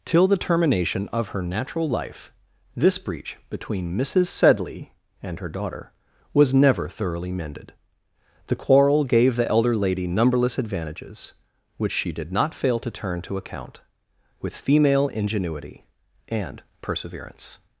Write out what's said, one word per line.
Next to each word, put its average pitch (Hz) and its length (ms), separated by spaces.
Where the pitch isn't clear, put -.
Till 180 220
the 190 100
termination 110 720
of 113 200
her 95 120
natural 110 460
life, 85 440
this 156 220
breach - 400
between 92 460
Missus 175 340
Sedley 117 640
and 87 180
her 90 100
daughter - 440
was 143 200
never 131 340
thoroughly 90 440
mended. 78 420
The 123 80
quarrel 143 480
gave 127 320
the 117 140
elder 117 260
lady 92 320
numberless 123 500
advantages 98 760
which 107 140
she - 200
did 80 200
not 120 220
fail 123 240
to 117 140
turn 87 320
to 98 140
account - 440
with - 160
female 139 520
ingenuity 95 760
and 90 340
perseverance. - 800